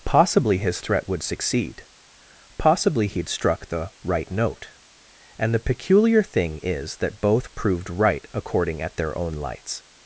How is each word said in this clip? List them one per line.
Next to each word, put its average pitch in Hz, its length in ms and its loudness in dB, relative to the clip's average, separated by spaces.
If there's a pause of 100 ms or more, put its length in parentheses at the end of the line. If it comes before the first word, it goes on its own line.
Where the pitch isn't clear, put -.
Possibly 139 520 4
his 92 220 -2
threat - 280 -2
would 90 160 -4
succeed; - 640 -4 (720)
possibly 156 500 2
he'd 87 220 -4
struck - 380 -2
the 82 240 -6 (120)
right 85 280 -2
note. 98 380 -4 (680)
And 113 160 0
the 117 60 2
peculiar 214 640 4
thing 80 400 -2
is 78 340 -4
that - 240 -4
both 107 340 2
proved 92 340 -2
right 90 440 0
according 85 480 -2
at 80 160 -6
their 78 200 -2
own 85 160 -2
lights. 71 500 -8 (220)